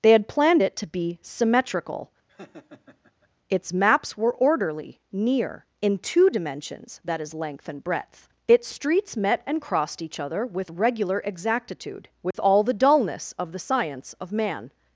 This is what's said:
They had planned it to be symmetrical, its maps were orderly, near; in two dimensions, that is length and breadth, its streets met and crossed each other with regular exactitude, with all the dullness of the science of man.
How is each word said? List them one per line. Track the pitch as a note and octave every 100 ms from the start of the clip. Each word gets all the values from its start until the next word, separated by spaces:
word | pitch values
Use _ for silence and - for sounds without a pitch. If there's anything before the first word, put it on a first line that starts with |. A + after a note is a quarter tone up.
They | A3
had | A3 G#3+
planned | - D4+ E4+
it | F#3+ -
to | F3
be | F3+ E3+ E3+
symmetrical, | - - A3+ A#3+ B3+ F3+ - - - _ _ _ F#3+ D#3+ _ - - _ _ _ _ _ _
its | F#3 -
maps | F3+ G3+ C#4 - -
were | A3+
orderly, | - C4 D#4 F3 D3+ - - _
near; | G3 A3+ C4 D#3+ D#2 _ _
in | G#3 G3
two | - F4 F#4+
dimensions, | A#3 D#3+ C#3 - - - -
that | E3+ D#3+
is | D3+
length | D#3+ D#3 C#3 -
and | C#3+
breadth, | - E3 - - _ _ -
its | A#3+ -
streets | - C#4+ F4 - A3+
met | G3 A3+
and | - D#4
crossed | - F3 D3+ -
each | D#3+ -
other | C#3+ E3 A#3+
with | F#3 F#3
regular | E3 A3+ A3+ F#3 G3
exactitude, | - F3 G3+ A#3 - F3+ - - - _
with | F3 -
all | G3 G3
the | G#3
dullness | G#3 C4 D4+ F#3+ - - -
of | E3+
the | F3
science | - C4 E3+ C3 - -
of | F3
man. | G#3+ G#3+ C3 A#2 _ _